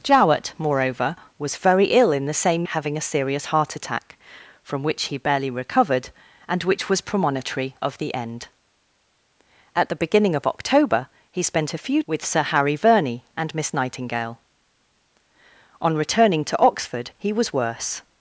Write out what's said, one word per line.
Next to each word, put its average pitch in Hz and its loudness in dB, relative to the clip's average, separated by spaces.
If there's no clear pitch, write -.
Jowett, 214 4
moreover, 135 -2
was 147 -6
very 190 4
ill 226 4
in 139 0
the 151 -4
same 170 0
having 151 -4
a 147 -4
serious 139 -2
heart 156 0
attack, - -10
from 139 -6
which 151 -2
he 139 -6
barely 139 0
recovered 127 0
and 175 -2
which 190 0
was 190 0
premonitory 135 -2
of 139 -4
the 151 -6
end. 117 -8
At 175 0
the 170 -2
beginning 190 2
of 139 -2
October 233 2
he 180 -4
spent 156 -2
a 156 -10
few 294 0
with 160 -4
Sir 156 0
Harry 147 0
Verney 156 2
and 151 -6
Miss 156 -4
Nightingale. 120 -6
On 160 0
returning 156 2
to - -4
Oxford 196 0
he 208 -4
was 220 -2
worse. 117 -4